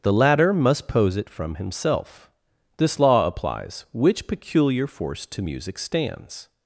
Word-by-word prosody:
The 100 - +3
latter 145 - +6
must 140 -7 +2
pose 100 -5 +2
it 105 - -5
from 80 0 -8
himself. 95 0 -4 0.5
This 160 0 +1
law 130 -4 +6
applies - - -7
which - - +2
peculiar 140 -4 0
force 140 - -8
to 100 - -8
music 70 -9 -8
stands. - - -5
130 Hz, 145 wpm, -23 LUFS, 100-145 Hz, 0.5 s, latter